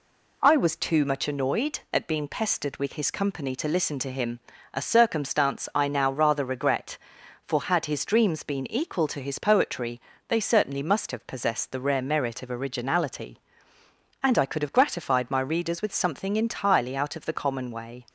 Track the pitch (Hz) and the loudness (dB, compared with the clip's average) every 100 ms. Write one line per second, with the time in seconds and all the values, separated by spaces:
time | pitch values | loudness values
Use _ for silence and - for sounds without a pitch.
0 | _ _ _ _ - 311 175 - - 160 | _ _ _ _ 4 6 4 0 0 2
1 | 143 139 - 143 135 170 294 - _ - | 2 0 -2 0 0 0 -2 -6 _ -4
2 | - 156 147 - 160 - 143 - 139 - | -2 -4 -4 -4 -4 -2 -6 -4 -4 -2
3 | 147 - 196 175 135 131 151 175 - 143 | -6 -2 -2 -2 -6 -4 -2 0 -2 -4
4 | 131 131 120 120 - - - - - 233 | -4 -2 -4 -4 -12 -20 -10 -8 2 4
5 | 233 151 143 - 139 113 - 143 143 143 | 4 2 -2 0 0 -2 -4 -2 0 2
6 | 135 135 151 147 127 127 143 123 - - | 0 4 2 4 -2 0 2 0 -4 -18
7 | - - - - - 151 - 180 - 147 | -18 -20 -20 -20 -2 -2 2 0 0 -4
8 | - 226 214 156 - 139 135 240 330 - | 2 4 4 0 -4 -4 -2 -4 -2 0
9 | 151 143 131 - - 208 - - 120 120 | -2 -2 -6 -2 4 4 4 -2 -6 -6
10 | - _ _ 226 - 220 - 139 151 208 | -16 _ _ -2 4 2 4 -2 0 0
11 | - 117 - 127 120 110 - 131 135 135 | 0 -10 -8 -4 -2 -2 -6 -4 -2 -2
12 | 131 151 120 117 120 123 135 127 123 170 | 0 0 -2 -4 -6 -4 -4 -4 0 0
13 | 147 - 123 117 _ _ _ _ _ _ | 0 -6 -12 -12 _ _ _ _ _ _
14 | _ _ 269 202 135 156 143 - 285 - | _ _ 2 4 2 0 2 4 4 0
15 | - 127 123 135 131 165 170 170 214 - | 2 2 2 -2 0 -2 -2 -2 -4 -2
16 | 180 165 196 214 226 - 202 180 123 135 | -2 -2 -2 0 -2 0 4 4 2 -2
17 | 147 156 - - 143 135 123 113 117 123 | -2 -2 -6 -2 -2 -2 -6 -8 -10 -14
18 | - | -16